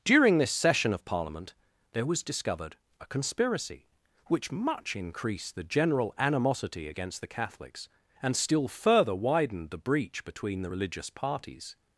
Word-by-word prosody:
During 230 - +9
this 140 - +3
session 165 -10 +4
of 95 - -7
parliament, 85 +1 -5 0.4
there 115 +3 -1
was 170 -1 +1
discovered - - -4 0.2
a - - -14
conspiracy, 145 - -2 0.4
which - - -1
much 320 - -2
increased 100 +3 -6
the 90 - -8
general 145 - +2
animosity 135 - +1
against 90 +3 -7
the - - -9
Catholics, - - -8 0.3
and 130 -1 0
still 155 -4 +3
further 215 - +5
widened 110 - 0
the - - -9
breach - - -1
between 95 -2 -6
the 90 - -7
religious 90 -1 -5
parties. 65 -1 -6
120 Hz, 145 wpm, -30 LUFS, -, 0.4 s, During